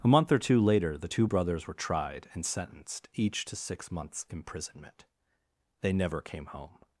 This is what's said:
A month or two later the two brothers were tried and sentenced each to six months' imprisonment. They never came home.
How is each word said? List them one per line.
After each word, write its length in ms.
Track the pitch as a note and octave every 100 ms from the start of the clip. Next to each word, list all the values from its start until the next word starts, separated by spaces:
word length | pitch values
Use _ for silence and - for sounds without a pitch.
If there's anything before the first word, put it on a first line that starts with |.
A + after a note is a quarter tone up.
A 40 | A#2+
month 240 | D3 D#3
or 80 | C3+
two 200 | - B2
later 380 | G#2 G#2+ E2+ D2
the 140 | F2+
two 180 | -
brothers 420 | A2+ G2 F2 E2 -
were 60 |
tried 560 | - - D#2+ D2 C2+ -
and 100 | -
sentenced 640 | - - E2 D#2+ - - -
each 320 | - G#2 - -
to 100 | -
six 340 | - F#2 -
months' 360 | F2 D2+ - -
imprisonment. 800 | E2 - D#2 - D#2 D2 _ - _ _ _ _ _ _ _
They 120 | G2+
never 280 | F#2+ F2+ D#2
came 260 | - D#2 D2
home. 380 | D2+ C#2+ _ _ _